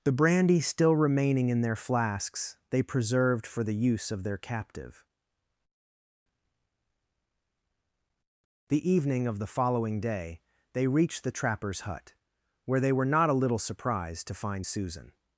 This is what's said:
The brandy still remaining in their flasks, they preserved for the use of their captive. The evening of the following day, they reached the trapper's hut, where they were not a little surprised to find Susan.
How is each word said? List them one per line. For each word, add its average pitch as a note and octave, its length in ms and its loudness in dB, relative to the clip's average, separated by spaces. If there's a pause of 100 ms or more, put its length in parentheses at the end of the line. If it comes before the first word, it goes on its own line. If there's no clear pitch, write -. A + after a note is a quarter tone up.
The C#3+ 80 2
brandy E3+ 500 4
still D#3+ 340 2
remaining C#3 540 2
in A#2+ 120 2
their A#2 140 0
flasks, A2+ 800 -4 (140)
they C3 100 2
preserved B2+ 640 0
for - 180 -6
the G#2+ 120 -2
use A2+ 360 0
of G2 120 -6
their G2+ 140 -4
captive. - 680 -10 (3750)
The D3+ 200 2
evening C#3 380 2
of A2 100 -2
the G#2 80 -4
following A#2 540 0
day, F#2 420 -6 (320)
they B2+ 140 0
reached D#3 360 0
the C3 80 -2
trapper's G#2+ 500 -4
hut, - 340 -10 (500)
where C3 140 0
they C3+ 120 2
were C3 140 2
not D#3 240 2
a D3 40 2
little B2+ 260 2
surprised F#2 680 -4
to - 60 -8
find G2 320 -6
Susan. E2+ 480 -6 (260)